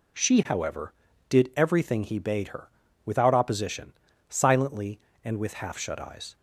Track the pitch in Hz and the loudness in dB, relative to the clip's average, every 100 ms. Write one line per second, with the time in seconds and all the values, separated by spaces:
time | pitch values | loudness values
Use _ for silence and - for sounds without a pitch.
0 | _ - - 254 - 95 80 76 76 _ | _ -6 4 4 4 -2 -2 -6 -14 _
1 | _ _ _ 131 127 - 156 175 - 113 | _ _ _ 4 4 2 2 2 0 -4
2 | 101 107 107 104 95 - - _ _ _ | -2 -6 -4 -4 -6 -12 -18 _ _ _
3 | - 117 123 127 123 104 98 - - _ | -4 4 4 4 2 -2 -4 -8 -14 _
4 | _ _ _ - 135 131 139 139 101 107 | _ _ _ 2 4 4 2 -4 -8 -10
5 | _ _ 120 107 107 - 98 - - - | _ _ -8 -6 -6 -8 -10 -10 -8 -8
6 | - - - _ | -10 -14 -18 _